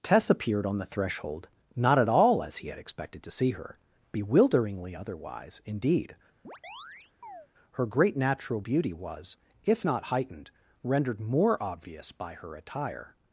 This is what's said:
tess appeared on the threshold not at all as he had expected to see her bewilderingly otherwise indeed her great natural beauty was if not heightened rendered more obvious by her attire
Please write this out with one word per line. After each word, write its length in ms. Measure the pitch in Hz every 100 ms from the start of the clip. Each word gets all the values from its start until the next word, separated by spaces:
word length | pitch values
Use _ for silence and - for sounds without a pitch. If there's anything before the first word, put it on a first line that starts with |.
tess 280 | - 214 -
appeared 340 | 226 - 104
on 140 | 101 101
the 60 |
threshold 600 | 90 - 95 - 78 78 - _ _
not 240 | - 120 139
at 100 | 110
all 340 | 123 233 196
as 140 | 76 -
he 120 | -
had 100 | -
expected 420 | - - 76 82
to 80 | -
see 220 | - 131
her 260 | - - - _ _ _
bewilderingly 840 | 107 101 143 269 135 107 98 90
otherwise 680 | - 101 82 71 58 64 -
indeed 500 | - 104 131 175 - - _ _ - - 698 906 - - - _ 906 719 587 _ _
her 140 | -
great 320 | 117 120 196 139
natural 440 | 131 135 - 113
beauty 340 | 98 143 143
was 440 | 82 87 78 - - _ _
if 220 | - 233
not 200 | 180 123
heightened 460 | - 131 131 78 - _ _ _
rendered 380 | 120 139 127 104
more 400 | 110 135 220 220
obvious 520 | 98 82 87 78 -
by 220 | - 87
her 200 | 82 85
attire 600 | 78 - 139 143 62 - _ _